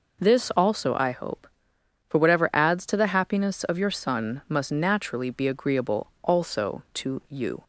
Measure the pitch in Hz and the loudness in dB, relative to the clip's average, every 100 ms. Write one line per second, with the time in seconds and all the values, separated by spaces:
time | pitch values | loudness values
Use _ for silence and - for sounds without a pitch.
0 | _ _ 190 247 - - 190 214 139 - | _ _ 4 4 2 2 2 2 -2 0
1 | 131 127 - - - _ _ _ _ _ | -2 -2 -8 -10 -14 _ _ _ _ _
2 | _ 156 160 170 165 - 156 180 - 202 | _ 4 4 4 4 4 2 2 -2 0
3 | 208 190 185 196 196 185 - 170 202 - | 2 0 0 0 -2 -2 -4 -2 -2 -4
4 | - 120 110 135 - 151 135 147 175 208 | -4 -2 -4 -6 -4 -4 -2 -2 0 0
5 | - 123 127 120 135 131 143 135 120 107 | -2 -4 -6 -2 -2 -2 0 0 0 -4
6 | - _ - 175 165 - 101 73 - - | -6 _ 0 0 0 -4 -4 -6 -12 -8
7 | 135 131 _ 143 107 60 | -6 -8 _ -6 -6 -6